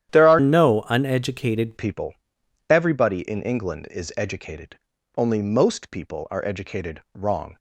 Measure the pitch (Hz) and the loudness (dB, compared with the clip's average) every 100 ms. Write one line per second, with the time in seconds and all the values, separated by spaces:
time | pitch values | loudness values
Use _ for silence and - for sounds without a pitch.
0 | _ 156 160 160 139 165 156 107 - 120 | _ 6 8 8 6 6 4 4 0 -2
1 | 135 131 127 127 123 110 113 - 107 87 | 0 -2 -4 -4 -4 -2 -4 -4 -8 -6
2 | 76 _ _ _ _ _ _ 160 170 135 | -10 _ _ _ _ _ _ 2 2 2
3 | 113 92 - 107 113 123 95 76 - - | 0 0 -6 -6 -4 -4 -6 -8 -12 -12
4 | 85 - 101 95 - 80 - - _ _ | -10 -8 -6 -8 -12 -16 -16 -20 _ _
5 | _ - 120 110 101 113 202 - - - | _ -4 -2 -2 0 2 2 0 -12 -14
6 | 80 78 - 95 - 95 95 101 85 78 | -10 -10 -8 -6 -6 -8 -8 -8 -8 -12
7 | _ - 101 87 71 - | _ -6 -4 -4 -6 -18